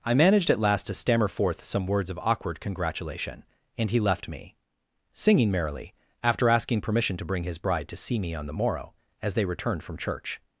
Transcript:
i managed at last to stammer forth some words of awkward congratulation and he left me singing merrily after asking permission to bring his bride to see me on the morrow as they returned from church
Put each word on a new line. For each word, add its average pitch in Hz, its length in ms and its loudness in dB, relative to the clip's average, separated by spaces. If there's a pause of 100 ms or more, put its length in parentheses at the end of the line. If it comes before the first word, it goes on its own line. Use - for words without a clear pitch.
i 120 120 0
managed 185 340 6
at 110 100 4
last 104 280 2
to 101 80 -2
stammer 117 320 2
forth 95 360 0
some 95 220 0
words 95 240 0
of 87 100 -6
awkward 92 400 -2
congratulation 82 840 -6 (340)
and 110 140 0
he 117 80 2
left 98 280 0
me - 280 -12 (580)
singing 135 380 4
merrily 76 420 -4 (300)
after 120 260 2
asking 117 320 2
permission 107 360 0
to 87 80 -8
bring 90 180 -2
his 85 160 -4
bride 82 300 -2
to - 60 -10
see - 220 2
me 87 160 -2
on 76 140 -6
the 76 60 -8
morrow 90 400 -4 (280)
as 101 140 -4
they 104 100 2
returned 90 380 -4
from 82 140 -10
church - 440 -6 (180)